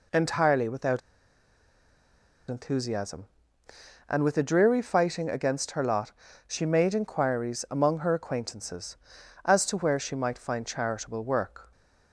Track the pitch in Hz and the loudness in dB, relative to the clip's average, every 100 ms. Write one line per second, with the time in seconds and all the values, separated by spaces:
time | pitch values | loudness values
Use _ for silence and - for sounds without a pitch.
0 | _ 165 160 - 156 135 117 131 135 127 | _ 0 0 2 4 4 0 -2 0 0
1 | _ _ _ _ _ _ _ _ _ _ | _ _ _ _ _ _ _ _ _ _
2 | _ _ _ _ - 123 - 135 120 107 | _ _ _ _ -10 -10 -2 -2 0 -4
3 | 101 80 101 _ _ _ - - - - | -4 -10 -16 _ _ _ -20 -20 -20 -20
4 | _ 147 147 147 143 170 214 247 - 185 | _ 2 2 2 2 6 6 4 2 2
5 | 175 - 160 135 139 139 - 156 127 107 | 2 -2 -4 0 0 -2 -4 -2 0 0
6 | 110 _ - - _ - 160 165 175 214 | -2 _ -20 -20 _ -4 2 4 2 0
7 | 214 - 135 120 120 120 - 139 143 160 | -4 0 0 0 -2 -6 -6 2 2 2
8 | 170 165 - 127 117 107 - 87 - - | -2 -2 -2 -4 -4 -12 -12 -12 -12 -18
9 | - - - - - 196 - 196 165 139 | -20 -20 -20 -8 2 4 4 -2 0 0
10 | - 135 123 123 - 120 117 - 113 107 | -2 -4 -4 -4 -6 -6 -4 -4 -4 -4
11 | - 113 113 127 92 - - _ _ _ | -8 -8 -2 -2 -2 -10 -20 _ _ _
12 | _ | _